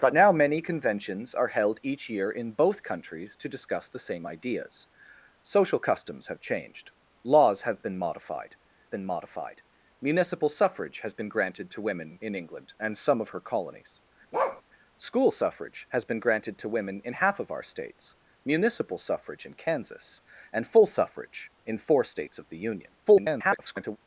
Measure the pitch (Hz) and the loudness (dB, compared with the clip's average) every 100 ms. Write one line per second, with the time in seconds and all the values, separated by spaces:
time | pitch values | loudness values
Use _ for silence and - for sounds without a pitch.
0 | 131 147 202 165 143 156 165 165 120 104 | 6 8 8 8 4 4 -2 0 0 0
1 | 104 95 123 - 117 120 104 113 135 139 | -4 -8 -6 -2 0 2 2 2 -6 -6
2 | - 104 98 123 117 110 175 208 - 90 | -4 -2 -2 -2 -6 2 2 2 -6 -8
3 | - 80 101 - 143 135 - 87 - - | -6 -12 -12 -10 -10 -10 -6 -6 -6 -10
4 | - 87 82 - 123 117 - - - _ | -8 -8 -8 -8 -6 -6 -6 -14 -14 _
5 | - - - _ - 202 190 131 - 101 | -20 -20 -20 _ 0 2 4 2 2 0
6 | - 69 - - - 90 62 - - _ | -2 -12 -10 -10 -4 -6 -6 -18 -20 _
7 | _ _ 117 151 123 98 - 101 104 92 | _ _ 4 6 8 4 -4 -4 -6 -4
8 | 87 - - 73 50 - _ _ _ 104 | -4 -4 -8 -10 -10 -20 _ _ _ -8
9 | 95 85 - - 64 - _ _ _ _ | -4 -6 -6 -10 -10 -14 _ _ _ _
10 | 135 170 - 175 151 - 190 - 78 - | -2 0 0 0 -2 2 0 0 -10 -8
11 | 110 - 107 107 95 90 90 - 104 90 | -10 -8 -4 -2 -2 -4 -12 -6 -4 -4
12 | 78 87 110 98 82 69 - - 110 104 | -10 -10 -8 -8 -8 -14 -16 -8 -6 -2
13 | - 127 104 92 - 113 80 52 - - | 0 0 -2 -8 -4 -4 -4 -12 -20 -20
14 | _ _ _ - - - _ _ _ _ | _ _ _ -2 -2 -4 _ _ _ _
15 | - 240 269 - 95 - - - - 127 | -2 2 2 2 -2 -4 -14 -14 -4 -4
16 | - 113 120 107 113 98 107 110 98 98 | -2 -2 2 0 -2 -8 -4 -4 -4 -8
17 | 120 120 190 196 107 69 - - 62 - | -10 0 0 0 -8 -8 -8 -10 -12 -14
18 | - - _ _ 131 156 220 - - 90 | -18 -18 _ _ -2 2 2 -2 -6 -8
19 | - 87 - - 73 - - 156 - - | -4 -4 -6 -14 -14 -8 -4 -4 -6 -12
20 | - - _ - - 110 120 226 104 - | -12 -14 _ -20 -6 -6 6 6 8 4
21 | 90 - 60 - - _ - 110 - 143 | 0 -2 -14 -14 -16 _ -8 -8 4 4
22 | 113 - 76 - 78 80 110 101 - _ | 4 -4 -8 -12 -14 -8 -6 -6 -10 _
23 | - 202 175 135 185 202 - 101 110 104 | 8 8 8 0 0 0 -4 -8 -8 -10